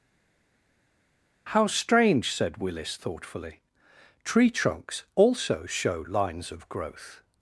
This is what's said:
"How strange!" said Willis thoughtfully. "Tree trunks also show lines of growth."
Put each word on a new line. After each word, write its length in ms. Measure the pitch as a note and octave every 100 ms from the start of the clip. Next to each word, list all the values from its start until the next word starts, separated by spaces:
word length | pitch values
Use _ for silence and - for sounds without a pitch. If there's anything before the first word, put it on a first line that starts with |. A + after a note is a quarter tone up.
| _ _ _ _ _ _ _ _ _ _ _ _ _ _ -
"How 140 | G#3+ G#3+
strange!" 640 | - - A#3 A3+ C#3 -
said 280 | - F#2 D#2+
Willis 400 | F#2+ E2 D2+ -
thoughtfully. 640 | G2+ D#2+ - F#2+ E2 - _ _ _ _ - _ -
"Tree 240 | A3+ A#3+
trunks 540 | - - D#2+ - - - -
also 500 | A3+ B3 - F2+ F2
show 380 | - A2+ E2+
lines 480 | D#2+ G#2 G2 E2 -
of 160 | E2+ -
growth." 540 | G2+ D#2 - - - _ _